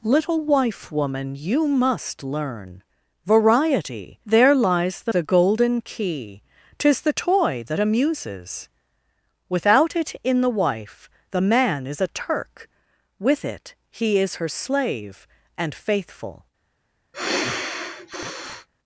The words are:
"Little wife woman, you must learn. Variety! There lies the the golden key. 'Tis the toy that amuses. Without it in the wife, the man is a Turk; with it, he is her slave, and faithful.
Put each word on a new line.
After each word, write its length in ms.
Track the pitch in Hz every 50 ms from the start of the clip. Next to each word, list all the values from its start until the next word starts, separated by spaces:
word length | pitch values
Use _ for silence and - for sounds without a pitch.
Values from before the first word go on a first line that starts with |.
| -
"Little 380 | 220 247 311 - - 330 320
wife 500 | 302 294 285 277 254 233 - - - -
woman, 440 | 156 151 143 139 135 135 135 135 139
you 320 | 139 147 175 226 311 320
must 560 | 294 285 262 247 262 247 - - - - - 139
learn. 580 | 135 139 151 151 139 120 110 95 92 90 90 _ _ _ _ _ _ _ _ _
Variety! 920 | 175 214 220 214 220 226 254 311 320 294 202 - - 127 107 95 - - _ _
There 300 | 208 220 226 247 277 285
lies 480 | 269 233 185 180 175 175 185 185 - -
the 100 | 233
the 120 | 208 180
golden 580 | 160 - 185 180 175 190 214 208 240 240 240 240
key. 640 | - - - - 214 185 165 143 117 104 98 101 _ _ _ _ _ _ - _
'Tis 220 | - 294 285 -
the 140 | - 302 285
toy 500 | - - 339 370 392 339 185 135 120 117 -
that 120 | 156
amuses. 920 | 180 208 214 220 233 220 214 311 - - 110 98 92 90 - - - - _ _ _ _ _ _ _ _ _ _ _ _ _ _ _ _
Without 480 | _ 180 175 - 202 208 254 320 330 -
it 200 | 339 311 - - - -
in 180 | 254 254 254
the 80 | 247 254
wife, 580 | 226 208 175 143 113 110 107 - - - - _ _ _ _ _
the 120 | - 180
man 440 | 185 196 220 254 262 214 151 139 131
is 160 | 131 147 -
a 60 | 147
Turk; 600 | 127 _ - - - 311 202 - _ _ - - _ _ _ _ _ _ _ _ _ _ _
with 260 | 190 254 294 - -
it, 300 | 127 101 - _ - - _ _ _
he 260 | _ - 233 220 208
is 180 | 190 190 185 -
her 140 | - 165 156
slave, 760 | - - - - 269 277 277 214 143 113 104 101 95 - - _ _ _ _ _ _
and 200 | - 170 156 139
faithful. 720 | - _ - 208 202 180 - - - - 101 78 - _ _ _ _ _ _ _ _ _ _ _ _ _ _ _ - - - - - - 123 120 - - - - - - - - - - - - - - - - - - - - - - _ _ _ _